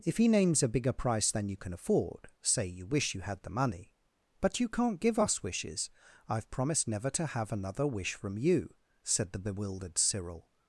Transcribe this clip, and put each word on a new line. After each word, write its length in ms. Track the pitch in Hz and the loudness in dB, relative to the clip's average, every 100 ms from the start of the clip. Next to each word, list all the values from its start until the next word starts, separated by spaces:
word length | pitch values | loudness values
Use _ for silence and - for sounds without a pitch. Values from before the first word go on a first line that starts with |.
If 140 | - - | -2 4
he 100 | 233 | 6
names 360 | 214 185 156 | 6 6 4
a 60 | 131 | 4
bigger 240 | 127 123 | 2 0
price 380 | - 127 110 - | 0 0 2 2
than 200 | 113 101 | 0 -2
you 80 | 98 | -4
can 160 | - | -8
afford, 560 | 87 - 196 85 - - _ | -8 2 2 2 -8 -18 _
say 240 | - - 92 | 0 0 -2
you 200 | 90 92 | -6 -2
wish 280 | 143 - | 0 0
you 80 | 95 | -4
had 220 | 90 95 | -6 -8
the 60 | - | -6
money." 440 | 104 135 85 - _ _ _ _ _ | -2 -2 -2 -14 _ _ _ _ _
"But 200 | - - | -2 0
you 100 | 240 | -2
can't 300 | - 240 220 | 2 0 2
give 200 | 226 226 | 2 4
us 240 | 214 - | 2 2
wishes. 460 | 95 - - 80 - - - - - | -4 -6 -6 -6 -8 -10 -20 -20 -4
I've 220 | 110 - | -4 -2
promised 380 | - 131 160 - | -2 0 0 0
never 220 | 104 131 | -2 -2
to 160 | - 156 | -2 -4
have 260 | 123 110 | -2 -2
another 340 | 110 95 98 147 | -4 -4 -2 -2
wish 280 | 107 90 | 0 -4
from 240 | - 101 101 | -6 -6 0
you," 380 | 147 165 82 _ _ _ | 2 2 0 _ _ _
said 280 | - - 101 | -4 -2 -2
the 80 | 98 | -4
bewildered 580 | 101 101 101 95 90 - | -4 -4 -6 -6 -6 0
Cyril. 520 | - 104 87 82 _ _ | 0 0 -6 -12 _ _